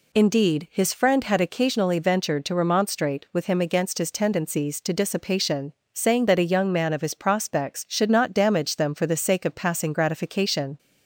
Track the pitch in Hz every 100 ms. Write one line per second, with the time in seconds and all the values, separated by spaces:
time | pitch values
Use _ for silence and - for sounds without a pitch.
0 | _ 214 214 226 196 151 170 - 190 -
1 | 254 269 226 196 175 - 254 226 185 175
2 | 175 185 - 147 - 175 170 175 202 -
3 | 151 139 - 175 - 180 170 180 185 -
4 | 165 - 214 196 156 156 147 - - 175
5 | 196 - - 190 - 143 139 _ _ -
6 | 226 240 226 180 170 185 196 180 160 151
7 | 156 - 196 208 - 156 139 - - -
8 | 214 220 247 185 208 190 147 - 147 147
9 | 160 165 - 185 170 - 180 170 160 151
10 | 160 160 160 - 196 - 139 143 _ _